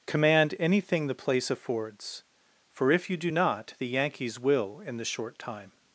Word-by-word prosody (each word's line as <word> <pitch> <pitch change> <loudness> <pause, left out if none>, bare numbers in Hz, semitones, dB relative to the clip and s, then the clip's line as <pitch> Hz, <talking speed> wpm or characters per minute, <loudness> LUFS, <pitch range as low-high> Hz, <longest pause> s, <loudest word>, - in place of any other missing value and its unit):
"Command 155 0 +5
anything 175 -2 +2
the 130 - -3
place 130 -3 0
affords, 110 -5 -6 0.5
for 130 - +1
if 175 +2 +2
you 180 - -2
do 170 +1 -2
not, 160 - 0
the 130 - -4
Yankees 130 -2 -2
will 125 -6 0
in - - -9
the 115 - -7
short 110 +1 -5
time." 105 -5 -11
135 Hz, 170 wpm, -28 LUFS, 115-160 Hz, 0.5 s, Command